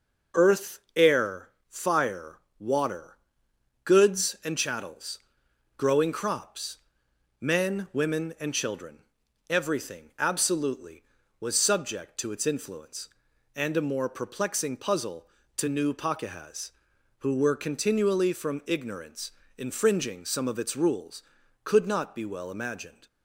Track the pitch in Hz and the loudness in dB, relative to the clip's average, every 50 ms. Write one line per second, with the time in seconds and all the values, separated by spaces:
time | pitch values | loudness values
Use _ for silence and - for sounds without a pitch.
0 | _ _ _ _ _ _ - 165 175 190 202 190 - - - - _ _ _ 165 | _ _ _ _ _ _ 4 6 8 8 6 4 0 -12 -16 -18 _ _ _ 8
1 | 165 160 147 127 113 101 95 90 - _ _ _ _ _ - - - 180 170 156 | 8 8 8 6 2 0 -4 -10 -14 _ _ _ _ _ -14 -4 0 2 4 4
2 | 139 117 95 87 80 78 76 _ _ _ _ _ 104 113 135 143 139 120 98 82 | 2 2 -2 -6 -10 -14 -18 _ _ _ _ _ -2 0 2 2 2 0 -4 -8
3 | 80 - - _ _ _ _ _ _ _ _ _ _ _ _ _ _ - 185 196 | -12 -16 -20 _ _ _ _ _ _ _ _ _ _ _ _ _ _ 6 8 8
4 | 202 202 185 185 - - - - - 160 160 - - 147 123 113 101 85 - - | 8 8 6 0 -2 -2 -4 -6 -6 -4 -2 -2 -2 -2 -2 -4 -6 -8 -14 -14
5 | - - - - _ _ _ _ _ _ _ _ _ _ _ - 135 135 135 147 | -14 -14 -14 -14 _ _ _ _ _ _ _ _ _ _ _ 0 2 4 4 4
6 | 160 165 151 - - 214 175 120 - - _ - - - - _ _ _ _ _ | 4 2 -2 -2 -2 -2 -2 -2 -6 -14 _ -10 -10 -10 -10 _ _ _ _ _
7 | _ _ _ _ _ _ _ _ 127 143 165 180 185 190 196 196 196 - - 135 | _ _ _ _ _ _ _ _ -2 0 0 2 0 0 -2 -4 -8 -4 -2 0
8 | 151 156 156 156 160 160 165 _ 151 151 135 - - 113 104 92 90 80 76 - | 0 2 0 -2 -4 -6 -8 _ -6 -4 -4 -2 -4 -4 -6 -6 -10 -16 -18 -20
9 | _ _ _ _ _ _ _ _ _ - 165 180 151 151 156 123 - - 95 82 | _ _ _ _ _ _ _ _ _ 0 0 0 2 0 -4 -4 -4 -8 -16 -18
10 | 78 78 _ - 143 170 185 170 - - 180 160 147 139 127 - 90 85 80 80 | -18 -20 _ -2 0 0 2 0 0 0 2 0 0 -2 -2 -4 -10 -18 -18 -20
11 | _ _ _ _ _ _ _ _ 110 120 117 - - - 208 190 143 - 113 95 | _ _ _ _ _ _ _ _ -6 -2 0 2 4 4 2 2 0 -6 -8 -10
12 | 82 _ _ - - 113 107 101 - 151 147 131 - - 92 78 76 _ - - | -10 _ _ -10 -8 -8 -6 -2 -2 -2 -2 -2 -8 -12 -14 -14 -16 _ -14 -14
13 | - - _ _ _ _ _ _ _ _ _ 143 143 151 156 160 151 143 139 135 | -14 -14 _ _ _ _ _ _ _ _ _ -6 -4 0 0 0 0 0 -2 -2
14 | 131 127 - - 127 - - - 202 202 - - 156 143 127 - - - 202 165 | -2 -4 -4 -6 -8 -8 -2 -4 -2 -2 -2 -4 -4 -4 -6 -6 0 0 0 0
15 | - 104 85 82 - _ _ _ _ _ _ - - 147 139 143 147 147 139 - | 0 -6 -10 -10 -16 _ _ _ _ _ _ -4 -2 -2 0 0 0 0 0 0
16 | - 160 151 - 120 98 92 87 76 76 - - - - _ _ _ _ _ _ | -2 -4 -2 -2 -6 -10 -10 -14 -16 -12 -12 -12 -12 -12 _ _ _ _ _ _
17 | _ _ _ _ - 135 135 131 143 147 143 - - 160 147 - - 208 214 220 | _ _ _ _ -2 -2 2 4 2 2 2 0 -4 -6 -6 0 0 0 2 4
18 | 208 202 196 185 185 185 170 - - 151 143 147 - - 170 156 127 113 101 87 | 2 2 2 2 2 0 0 -2 -4 -4 -4 -4 -2 -2 -4 -2 -2 -8 -8 -8
19 | 80 78 - - - - - _ - _ _ - 127 127 - - - 220 202 185 | -10 -12 -12 -12 -12 -12 -12 _ -20 _ _ -10 -10 -8 -4 2 2 2 2 2
20 | 139 117 95 90 87 - - 143 131 123 117 113 113 - - 127 165 170 127 92 | -2 -4 -8 -8 -8 -6 -4 -2 -2 -2 -2 -4 -4 -4 -2 0 0 0 0 0
21 | 82 82 - - _ _ _ _ _ _ _ _ _ - 202 214 175 190 208 180 | -6 -12 -18 -18 _ _ _ _ _ _ _ _ _ 4 4 4 4 4 0 -2
22 | 143 - - 117 110 104 98 90 90 90 95 104 117 123 113 92 - 85 80 _ | -2 -4 -6 -8 -6 -6 -6 -8 -8 -8 -8 -6 -6 -6 -8 -10 -14 -18 -18 _
23 | - _ _ _ | -20 _ _ _